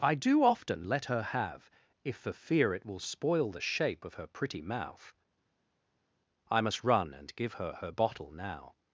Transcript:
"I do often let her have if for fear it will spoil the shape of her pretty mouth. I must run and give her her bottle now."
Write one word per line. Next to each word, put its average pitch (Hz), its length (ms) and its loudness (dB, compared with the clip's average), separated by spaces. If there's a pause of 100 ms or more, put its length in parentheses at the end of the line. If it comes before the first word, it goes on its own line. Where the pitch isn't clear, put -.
"I 151 120 4
do 269 280 4
often 95 460 2
let 135 160 0
her 120 160 0
have 101 480 -4 (340)
if 127 120 -4
for - 180 -6
fear 135 400 4
it 92 120 -4
will 98 140 -8
spoil 147 520 0
the 87 100 -8
shape 117 420 -2
of 85 120 -12
her 85 100 -8
pretty - 360 -6
mouth. 85 520 -8 (1400)
I 113 120 4
must 110 240 -2
run 98 280 4
and 71 220 -16
give 117 200 -4
her 90 260 -4
her 87 100 -6
bottle 82 420 -2
now." 78 440 -10 (180)